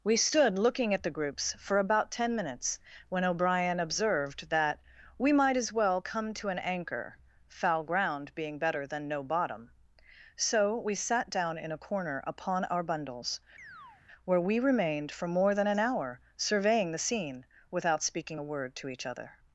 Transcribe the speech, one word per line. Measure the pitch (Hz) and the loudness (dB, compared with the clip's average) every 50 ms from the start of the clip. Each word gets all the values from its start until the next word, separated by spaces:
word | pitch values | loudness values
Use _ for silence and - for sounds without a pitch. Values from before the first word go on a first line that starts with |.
| _ | _
We | 202 226 | 4 4
stood | 220 - - - 311 285 233 185 | 4 4 4 6 6 6 6 4
looking | 190 208 247 254 - 247 214 196 | 4 2 2 2 2 0 0 0
at | 190 - | 0 0
the | 175 139 | -4 -2
groups | 156 151 143 135 - - - - - | -2 -4 -4 -2 -4 -4 -4 -4 -6
for | - - 196 | -2 2 2
about | 202 196 190 214 214 - - | 2 4 4 2 2 2 0
ten | - - 233 233 233 | -2 -2 -2 -2 0
minutes, | 226 180 147 123 - - - - - - - - - - - | -2 -4 -6 -8 -6 -6 -6 -6 -6 -12 -20 -20 -20 -10 -4
when | 185 185 180 | -2 0 0
O'Brien | 180 175 170 180 180 180 180 180 180 175 175 | 0 2 2 2 4 4 4 2 2 2 0
observed | 170 160 - 156 214 220 190 147 143 139 139 - 170 156 | 0 -2 0 0 2 2 2 2 0 -2 -6 -12 -6 0
that | 160 160 156 151 151 - _ - - - - - - - | 2 2 2 2 0 -4 _ -20 -20 -20 -20 -20 -6 0
"we | 247 285 | 2 4
might | 294 277 277 262 254 | 6 6 4 4 2
as | 254 233 208 | 0 -2 -2
well | 208 226 214 190 185 185 | 0 2 2 2 2 0
come | 185 - - 226 220 220 214 | -2 -4 -4 -4 -4 -4 -6
to | - - 202 | -6 -4 -4
an | 180 | -4
anchor, | 180 - 180 185 180 170 - 131 120 - - - - - - _ - - | -2 -4 -4 -4 -4 -4 -6 -6 -6 -6 -8 -12 -18 -20 -20 _ -20 -20
foul | _ - - - 180 165 160 156 | _ -6 -2 0 2 2 0 0
ground | 151 170 190 196 175 151 143 143 147 _ | 0 0 0 0 0 -2 -4 -8 -10 _
being | - 160 151 151 | -8 -6 -6 -4
better | 143 160 160 156 147 139 | -2 -2 -2 -2 -2 -4
than | 139 151 147 147 | -4 -6 -6 -4
no | 143 151 143 | -4 -6 -6
bottom;" | 139 135 156 170 175 139 113 107 117 - - _ - _ _ - - - - - - - _ | -4 -2 0 0 0 -2 -4 -10 -12 -20 -20 _ -20 _ _ -20 -20 -20 -20 -20 -20 -20 _
so | - - - 240 220 202 202 220 | -4 -2 2 2 4 4 2 0
we | 240 - 214 202 | -2 -2 -2 -4
sat | 185 - - 233 240 - - | -2 -2 0 0 0 0 -2
down | - 190 175 165 160 160 | -2 -2 -2 -2 -4 -6
in | 151 160 | -6 -8
a | 156 | -8
corner | 147 - - 202 196 180 156 139 135 - | -8 -6 -4 -4 -4 -2 -2 -4 -4 -6
upon | - 156 - - 190 185 185 190 | -8 -10 -6 -4 -2 0 0 0
our | - 175 175 | 0 -2 -2
bundles, | 170 165 165 151 147 135 123 123 120 - - - _ - - 1077 - - 1077 1077 1077 988 855 - _ - - - _ | 0 -2 -4 -4 -4 -8 -10 -8 -6 -8 -8 -8 _ -20 -20 -20 -18 -18 -18 -18 -20 -20 -20 -20 _ -20 -20 -12 _
where | 180 180 180 | 2 2 4
we | 175 190 214 240 | 4 4 2 4
remained | 247 277 262 233 180 156 151 147 147 143 | 4 4 4 4 4 2 0 -2 -4 -6
for | - - 185 | -6 -4 -4
more | 170 175 180 190 202 202 | 0 2 4 4 4 4
than | 202 202 | 4 2
an | 208 208 202 | 2 4 2
hour, | 214 247 262 196 143 127 123 - _ _ _ | 2 2 0 -2 -2 -4 -8 -10 _ _ _
surveying | - - - 214 202 196 214 226 226 190 165 | -6 -2 0 2 4 4 4 4 4 2 0
the | 160 160 - | -2 -4 -2
scene, | - 240 220 170 143 131 127 - _ _ - _ _ | -2 -2 -2 -2 -6 -8 -10 -14 _ _ -20 _ _
without | - 180 175 170 156 156 | -4 0 2 2 2 2
speaking | - - - 170 - - 160 | 0 -4 -4 -6 -6 -6 -8
a | 147 | -8
word | 147 147 151 143 131 127 _ | -6 -6 -4 -6 -6 -6 _
to | - - 135 | -10 -8 -8
each | 127 - - | -8 -6 -8
other. | 131 123 120 113 - - _ _ _ | -8 -8 -10 -12 -14 -18 _ _ _